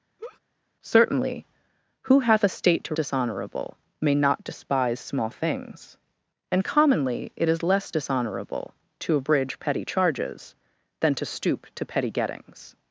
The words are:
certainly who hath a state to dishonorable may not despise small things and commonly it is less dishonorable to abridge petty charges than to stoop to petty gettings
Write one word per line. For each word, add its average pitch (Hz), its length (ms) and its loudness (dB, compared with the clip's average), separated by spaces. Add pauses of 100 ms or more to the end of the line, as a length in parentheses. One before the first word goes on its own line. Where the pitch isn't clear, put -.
(800)
certainly - 640 2 (580)
who 269 180 6
hath 226 220 4
a 196 60 2
state - 360 2
to 156 100 -4
dishonorable 117 840 -2 (220)
may 147 140 2
not 143 300 2
despise 127 540 -2
small 120 300 -4
things - 680 -6 (520)
and 185 140 0
commonly 143 720 2
it 160 140 2
is 165 120 0
less 190 300 0
dishonorable 113 880 -4 (240)
to - 160 0
abridge 135 440 0
petty 127 260 -2
charges 123 680 -2 (440)
than 147 160 2
to 143 100 -4
stoop - 480 -4
to - 120 -6
petty 123 260 -2
gettings - 640 -6 (160)